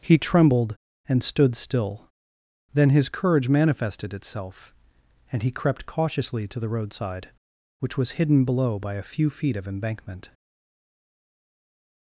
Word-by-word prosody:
He 165 -2 +7
trembled 125 - +4 0.3
and 130 -4 +2
stood 140 -5 +3
still, 105 -4 -4 0.6
then 145 -1 +6
his 140 -1 +5
courage 155 -9 +1
manifested 125 - +1
itself, 95 -4 -11 0.6
and 125 -4 -4
he 130 - 0
crept 140 +2 -3
cautiously 140 -8 -3
to 100 - -9
the 115 -1 -4
roadside, 100 -4 -6 0.5
which 130 - -6
was 130 -3 +1
hidden 150 -5 +4
below 125 -4 0
by 100 +1 -7
a 100 - -7
few 155 +7 -1
feet 145 -2 -3
of 100 -1 -8
embankment. 100 -2 -8
125 Hz, 135 wpm, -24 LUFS, 105-145 Hz, 0.6 s, He